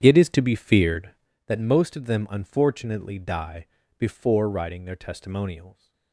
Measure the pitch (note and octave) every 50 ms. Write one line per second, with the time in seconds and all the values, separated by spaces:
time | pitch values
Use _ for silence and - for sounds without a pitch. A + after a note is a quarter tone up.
0 | B2+ C3 C#3+ E3+ F3 - - C#3+ B2+ B2 A#2 - - - A2+ G2+ F2 E2 E2 E2+
1 | - - _ _ _ _ _ _ _ - A2+ A2 A2+ A2+ C3+ E3 F3 - - D#3
2 | B2+ A#2 A2+ G#2+ G#2+ - G2+ G2+ F#2+ _ _ C#3 C#3+ C#3+ - - - A2+ G#2+ G#2
3 | F#2+ G2 G2+ G2 F#2 - F2+ E2 D#2+ D#2 D#2+ E2+ - _ _ _ _ _ _ _
4 | A#2 G#2 - _ _ B2 A2 G#2+ G#2+ G#2 G2 F#2 E2+ E2+ F2 F2+ F2+ F#2 F#2 -
5 | - - - - - F#2+ F#2+ G2 G2+ F#2+ E2+ D#2+ E2+ F#2 G2+ _ _ _ _ _
6 | _ _